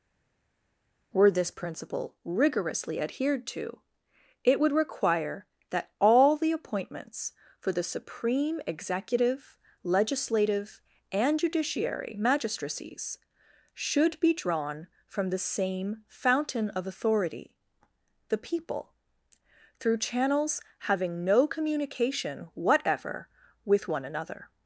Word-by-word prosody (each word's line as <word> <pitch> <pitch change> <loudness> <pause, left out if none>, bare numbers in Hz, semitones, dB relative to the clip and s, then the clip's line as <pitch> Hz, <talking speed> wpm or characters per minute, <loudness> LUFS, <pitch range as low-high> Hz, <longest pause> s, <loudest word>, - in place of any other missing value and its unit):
Were 200 +1 +8
this 180 -2 0
principle 170 -2 -7
rigorously 245 - +1
adhered 265 -2 -1
to, - - -7 0.6
it 260 +4 +6
would 305 0 +4
require 310 +1 +1 0.2
that - - -3
all 260 +8 +8
the 320 +1 +1
appointments 320 - -6 0.3
for 190 - -1
the 175 0 -1
supreme 285 - -2
executive, 240 - -1 0.3
legislative, 210 +1 +1 0.3
and 255 +11 +2
judiciary 315 -8 -1
magistracies 230 -1 -1 0.5
should 315 +2 +2
be 330 -2 +5
drawn 160 - -3 0.2
from 195 -2 -2
the 185 +1 -1
same 190 +3 -2
fountain 250 -4 +1
of 185 0 -5
authority, 205 -2 -1 0.7
the - - +1
people, 335 -1 -6 0.9
through 230 -1 +2
channels 280 +6 +1 0.2
having 180 -4 -1
no 205 +10 +6
communication 290 -5 -2
whatever - - +1 0.4
with 200 -1 +3
one 155 -5 -2
another. 130 - -8
230 Hz, 100 wpm, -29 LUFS, 190-290 Hz, 0.9 s, Were